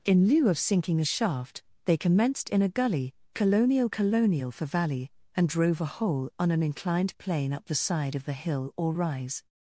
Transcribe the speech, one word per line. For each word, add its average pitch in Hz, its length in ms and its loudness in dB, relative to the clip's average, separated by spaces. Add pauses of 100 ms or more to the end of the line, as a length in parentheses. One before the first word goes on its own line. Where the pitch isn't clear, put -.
In 190 240 6
lieu 277 220 4
of 165 80 2
sinking 175 420 0
a 156 60 0
shaft, 143 560 -4 (240)
they 170 100 4
commenced 196 540 2
in 196 140 2
a 196 60 0
gully 180 440 -2 (220)
(colonial 233 520 2
colonial 202 640 0
for 151 160 -6
valley), 143 460 -2 (240)
and 180 120 4
drove 165 320 0
a 156 220 -6
hole 139 380 -2
on 175 100 2
an 160 140 2
inclined 175 560 -2
plane 143 340 -2
up - 140 -8
the 147 80 -4
side 147 400 -2
of 139 100 -6
the 143 80 -4
hill 135 440 -4
or 165 160 -2
rise. 143 500 -6 (220)